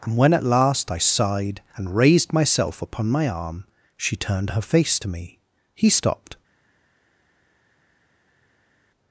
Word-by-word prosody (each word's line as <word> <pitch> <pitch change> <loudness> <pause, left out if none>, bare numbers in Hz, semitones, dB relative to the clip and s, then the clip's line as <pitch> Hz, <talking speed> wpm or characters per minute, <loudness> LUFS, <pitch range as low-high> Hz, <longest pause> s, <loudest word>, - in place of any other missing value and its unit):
And 115 0 -4
when 140 +6 +5
at 170 - +1
last 125 -1 +1
I 90 - -5
sighed 100 +3 0
and 95 -2 -9
raised 150 +8 +4
myself 155 -3 +1
upon 110 0 -5
my 150 +3 0
arm 85 -4 -8 0.3
she - - -3
turned 100 +1 -4
her 110 +3 -3
face 165 +8 +2
to 100 - -8
me" 85 +3 -13 0.3
He 220 - +3
stopped. - - 0
110 Hz, 130 wpm, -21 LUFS, 100-140 Hz, 0.3 s, when